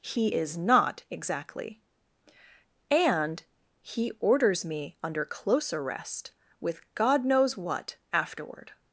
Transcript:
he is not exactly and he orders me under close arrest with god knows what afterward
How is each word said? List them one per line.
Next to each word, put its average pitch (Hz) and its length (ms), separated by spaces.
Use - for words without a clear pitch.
he 220 280
is 160 300
not 180 540
exactly 160 720
and 175 520
he - 400
orders 208 440
me 156 380
under 156 220
close - 480
arrest - 600
with 170 200
god 254 300
knows 262 320
what 175 400
afterward - 600